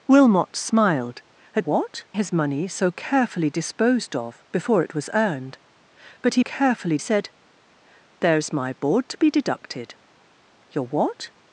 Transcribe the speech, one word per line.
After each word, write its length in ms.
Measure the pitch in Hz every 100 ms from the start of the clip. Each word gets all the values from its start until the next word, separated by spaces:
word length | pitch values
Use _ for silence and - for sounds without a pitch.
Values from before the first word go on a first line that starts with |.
| -
Wilmot 480 | 277 262 190 -
smiled 640 | - - 220 208 147 120 - _ _ -
at 140 | 220
what 460 | 165 190 440 - -
his 200 | 196 196
money 340 | 170 147 139 185
so 220 | - 185
carefully 600 | - - 269 240 - 151
disposed 640 | 170 - - 226 247 - 135
of 280 | 117 - _
before 300 | 180 - 208
it 120 | 151
was 160 | 156 -
earned, 440 | 214 220 139 131 - _ _ _ _ - -
but 140 | 247
he 100 | 247
carefully 600 | - - 269 233 175 147
said, 340 | - 208 - _ _ _ _ _ _ _ _ _
"There's 320 | 175 156 151
my 220 | 147 127
board 340 | 127 143 208 -
to 80 | -
be 140 | 311
deducted." 640 | 302 240 123 - 131 117 - _ _ _ _ _ _ _
"Your 160 | 151 127
what?" 460 | 147 247 480 - _ _